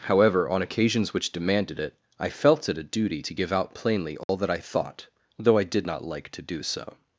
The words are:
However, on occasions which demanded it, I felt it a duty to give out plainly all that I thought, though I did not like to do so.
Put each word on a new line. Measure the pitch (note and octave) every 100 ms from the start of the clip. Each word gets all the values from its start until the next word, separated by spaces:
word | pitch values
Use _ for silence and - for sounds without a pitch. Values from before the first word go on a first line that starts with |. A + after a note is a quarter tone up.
However, | - G2 G#2+ F2+ C#2
on | F#2+
occasions | F#2 - A2+ A2+ G2
which | F2+ -
demanded | F2 F2 G2+ F2 D2+
it, | D2+ _ _ _
I | F2+
felt | - C#3+ D3+ -
it | D#2+
a |
duty | D2+ A2+ G#2+ D2+
to | -
give | D#2+ F2
out | F#2+ -
plainly | - A#2 G#2+ D#2+ D2+
all | - F#2+
that | F#2+
I | E2+
thought, | - E2 D2 - - _ _ -
though | A2+ A2
I |
did | F2+ G#2 F2
not | D2+
like | D#2 D2+ -
to | -
do | D2 D#2+
so. | - - - - _